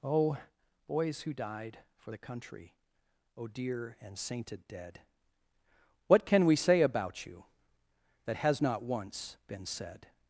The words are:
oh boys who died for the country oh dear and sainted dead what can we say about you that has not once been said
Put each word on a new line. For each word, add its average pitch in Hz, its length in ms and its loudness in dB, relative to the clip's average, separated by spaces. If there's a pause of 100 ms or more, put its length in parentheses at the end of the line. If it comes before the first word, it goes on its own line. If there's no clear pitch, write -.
oh 151 340 2 (500)
boys 151 340 -2
who 156 120 -6
died 110 460 -8 (160)
for - 160 -14
the 110 100 -10
country 113 560 -12 (640)
oh 117 100 -8
dear 120 540 -6
and 101 180 -14
sainted 113 500 -8
dead 87 320 -14 (1040)
what 208 180 8
can 196 200 6
we 156 120 8
say 180 240 4
about 117 460 0
you 90 180 -16 (800)
that 113 120 -2
has 147 280 2
not 120 220 0
once 117 540 -6 (100)
been 95 180 -10
said - 420 -10 (220)